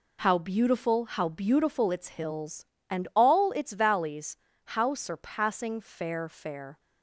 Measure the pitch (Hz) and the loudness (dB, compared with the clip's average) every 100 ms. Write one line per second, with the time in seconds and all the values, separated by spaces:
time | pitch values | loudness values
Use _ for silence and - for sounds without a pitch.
0 | _ - 202 180 165 190 240 254 247 226 | _ 0 2 2 2 0 2 2 2 0
1 | 233 - 165 160 196 277 302 - 208 175 | 0 -2 -2 -2 2 2 2 0 0 -2
2 | - - 156 156 156 - - _ _ 185 | -8 -8 -6 -6 -10 -14 -20 _ _ -6
3 | 185 - 247 349 392 - - 196 220 196 | 0 4 6 6 4 -2 -6 0 2 2
4 | 160 151 151 - _ _ - 220 247 285 | -2 -8 -12 -16 _ _ -8 -2 -2 -2
5 | - 165 - - 214 208 226 220 - - | -8 -10 -10 -4 -4 -2 -6 -8 -10 -8
6 | 165 165 165 - 160 143 139 151 _ _ | -6 -4 -8 -10 -10 -10 -12 -16 _ _